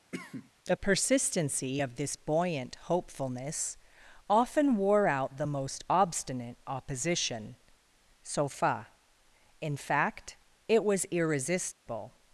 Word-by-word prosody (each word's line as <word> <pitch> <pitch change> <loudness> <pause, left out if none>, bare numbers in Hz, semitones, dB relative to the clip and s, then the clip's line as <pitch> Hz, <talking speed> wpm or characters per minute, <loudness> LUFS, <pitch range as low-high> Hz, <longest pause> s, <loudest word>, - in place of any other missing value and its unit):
The 180 - +2
persistency 180 - +2
of 130 -4 -3
this 145 -1 -3
buoyant 155 -2 -2
hopefulness 145 -4 -3 0.5
often 250 +5 +5
wore 205 +1 +4
out 135 0 0
the 150 - -2
most 140 -2 -4
obstinate 130 -10 +1
opposition; 130 -4 -2 0.7
sofa - - -1 0.7
in 150 -2 -4
fact, 150 +8 -1 0.3
it 225 0 +5
was 200 -4 +2
irresistible. 165 +1 -2
155 Hz, 90 wpm, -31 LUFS, 135-190 Hz, 0.7 s, often